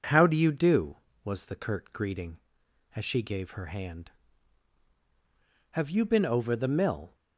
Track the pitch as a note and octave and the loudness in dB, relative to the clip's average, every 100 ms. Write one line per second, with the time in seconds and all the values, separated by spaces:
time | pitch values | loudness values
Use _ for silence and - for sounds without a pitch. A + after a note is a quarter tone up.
0 | - D3+ E3+ D#3 D#3+ C#3+ F3 C#3 D2+ - | 4 6 6 6 2 4 4 4 0 -12
1 | _ _ G#2 G2 - - - G2+ - - | _ _ -6 -6 -6 -10 -6 -6 -6 -8
2 | G2+ F#2 E2+ D#2+ _ _ _ _ _ - | -6 -6 -10 -14 _ _ _ _ _ -10
3 | - B2 G#2 G2 F#2 - F2 G2 F#2 E2+ | -4 -4 -4 -8 -6 -10 -10 -8 -8 -12
4 | E2 _ _ _ _ _ _ _ _ _ | -16 _ _ _ _ _ _ _ _ _
5 | _ _ _ _ _ _ _ E3 D3 G3 | _ _ _ _ _ _ _ -6 -2 -2
6 | A3+ A3 D#3+ A#2+ A#2 A#2 B2+ D3 F#3+ D#2 | 2 2 4 0 0 -2 0 0 0 -2
7 | D#2 _ _ | -10 _ _